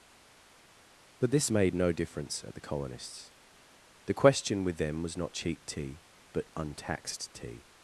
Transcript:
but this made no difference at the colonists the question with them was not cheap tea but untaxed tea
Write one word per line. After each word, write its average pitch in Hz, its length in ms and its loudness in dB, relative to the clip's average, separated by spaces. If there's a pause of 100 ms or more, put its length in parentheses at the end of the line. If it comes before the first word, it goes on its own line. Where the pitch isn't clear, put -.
(1200)
but 120 100 4
this 143 220 4
made 98 260 6
no 87 180 4
difference 82 520 -4
at - 100 -14
the - 60 -12
colonists - 720 -8 (760)
the 101 80 -2
question 113 500 4
with 87 140 0
them 78 240 0
was 85 160 -6
not 85 140 -4
cheap - 340 -4
tea 71 360 -8 (300)
but - 240 -4
untaxed - 760 -6
tea 58 320 -12 (180)